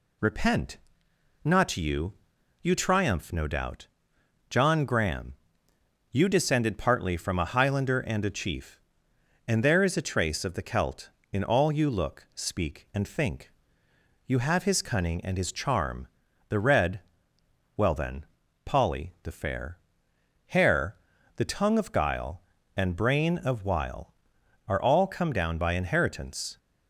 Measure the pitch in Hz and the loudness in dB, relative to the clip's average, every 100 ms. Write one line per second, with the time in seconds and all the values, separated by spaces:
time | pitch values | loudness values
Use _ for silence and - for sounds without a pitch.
0 | _ _ 107 - 226 226 64 - _ _ | _ _ 0 2 2 2 -2 -12 _ _
1 | _ _ _ _ 147 185 180 - 76 71 | _ _ _ _ 2 4 2 0 -2 -2
2 | 87 - _ _ _ _ 170 180 - 190 | -2 -8 _ _ _ _ -2 0 2 2
3 | 165 85 - 85 76 71 64 - - _ | 2 0 -2 -4 -2 -4 -6 -10 -20 _
4 | _ _ _ _ _ 120 143 160 135 117 | _ _ _ _ _ 2 4 2 2 2
5 | 101 64 60 - _ _ _ _ _ _ | 2 -2 -8 -16 _ _ _ _ _ _
6 | _ 120 190 185 - 127 113 98 - 120 | _ 2 4 4 2 2 0 0 0 2
7 | 92 85 - 90 82 127 139 139 131 131 | 0 -2 -2 0 0 2 2 2 0 -2
8 | - 110 101 - 101 67 - - _ _ | -2 -2 -2 -4 -6 -6 -10 -20 _ _
9 | _ _ _ _ - 113 143 175 196 180 | _ _ _ _ -2 2 4 4 2 0
10 | - 117 82 78 98 85 - 110 73 - | -2 0 0 -2 -4 -6 -2 0 0 -4
11 | - _ _ 98 - 120 156 147 151 104 | -18 _ _ -4 2 2 2 2 0 0
12 | 73 - _ - - - 78 - _ 101 | -2 -6 _ -10 -8 -4 -6 -6 _ -4
13 | 101 - 131 65 - _ _ _ _ _ | -2 -2 -2 -4 -14 _ _ _ _ _
14 | _ _ - 127 131 180 196 190 - 107 | _ _ -2 0 2 0 2 0 0 -2
15 | 85 85 - 95 87 - - 120 67 62 | 0 -2 -4 -4 -4 -4 -2 0 0 -6
16 | 64 _ _ _ _ 107 113 135 87 104 | -14 _ _ _ _ 0 4 4 4 -2
17 | _ _ _ _ _ _ _ - 101 76 | _ _ _ _ _ _ _ 0 2 2
18 | 65 67 - _ _ _ - 143 107 67 | -4 -8 -14 _ _ _ 0 2 2 0
19 | 87 _ - - 78 62 65 87 _ _ | -8 _ -14 -8 -6 -6 -8 -12 _ _
20 | _ _ _ _ _ 180 156 73 80 - | _ _ _ _ _ 2 4 4 0 -8
21 | _ _ _ - 117 - 208 220 - - | _ _ _ -6 -6 0 2 2 0 0
22 | 73 64 62 90 _ _ _ - 92 87 | 0 -2 -8 -12 _ _ _ -2 -2 2
23 | 113 143 160 175 147 120 98 85 65 - | 2 2 2 0 -2 -2 -2 -2 -2 -8
24 | - _ _ _ _ _ - 98 120 156 | -16 _ _ _ _ _ -2 0 4 4
25 | 190 - 170 110 82 82 85 87 92 165 | 2 -2 -2 0 -2 0 0 0 0 0
26 | 135 - 67 - - - _ _ | -2 -4 -12 -10 -12 -12 _ _